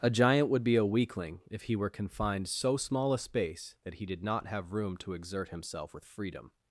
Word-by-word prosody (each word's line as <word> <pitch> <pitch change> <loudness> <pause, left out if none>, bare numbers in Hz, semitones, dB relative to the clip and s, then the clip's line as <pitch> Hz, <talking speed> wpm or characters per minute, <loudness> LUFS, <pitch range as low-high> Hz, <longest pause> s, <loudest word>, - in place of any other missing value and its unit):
A 120 - +7
giant 125 +5 +7
would 130 -3 +3
be 120 0 +5
a 110 - +6
weakling 95 -6 0
if 110 -2 -8
he 115 - 0
were 105 -1 -1
confined 100 -1 -2
so 130 +7 +2
small 135 0 +1
a 130 - +1
space - - -3
that - - -10
he 105 - -8
did 95 -1 -6
not 110 +2 -1
have 100 -3 -6
room 105 -4 -2
to 95 +1 -8
exert 90 +2 -6
himself 85 -1 -8
with - - -15
freedom. 100 -4 -9
105 Hz, 225 wpm, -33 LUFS, 95-120 Hz, -, A